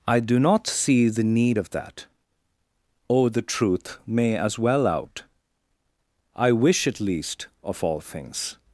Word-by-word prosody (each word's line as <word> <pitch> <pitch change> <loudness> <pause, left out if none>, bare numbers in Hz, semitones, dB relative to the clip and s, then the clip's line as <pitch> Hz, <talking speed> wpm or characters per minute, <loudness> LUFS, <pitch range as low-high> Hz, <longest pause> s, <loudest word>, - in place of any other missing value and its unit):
"I 120 0 +4
do 120 +1 +1
not 200 +11 +3
see 120 -5 +3
the 115 +1 -1
need 115 +1 +2
of 100 - -4
that. - - -9 1.0
Oh, 125 0 +4
the 120 0 -2
truth 95 -7 -2
may 115 0 +1
as 105 +1 -2
well 125 +3 +2
out. - - -3 1.1
I 125 +1 +3
wish 145 +11 +4
it 140 - -2
least 95 -7 -4 0.2
of - - -8
all 80 -2 -1
things." - - -8
120 Hz, 150 wpm, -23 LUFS, 110-125 Hz, 1.1 s, I